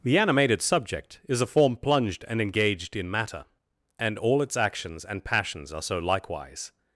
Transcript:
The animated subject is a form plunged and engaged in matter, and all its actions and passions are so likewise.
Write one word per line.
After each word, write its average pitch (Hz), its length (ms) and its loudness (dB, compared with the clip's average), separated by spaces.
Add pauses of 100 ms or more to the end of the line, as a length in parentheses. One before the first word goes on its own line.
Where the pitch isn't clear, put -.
The 127 140 4
animated 139 460 4
subject - 560 -2 (100)
is 123 120 0
a 123 60 2
form 135 280 6
plunged 127 520 0
and 113 140 -2
engaged 104 540 0
in 92 160 -4
matter, 101 340 -4 (540)
and 107 180 -2
all 127 240 2
its 131 160 -4
actions 95 480 -2
and 98 180 -6
passions 80 480 -4
are 78 120 -6
so 92 160 -2
likewise. 82 720 -4 (240)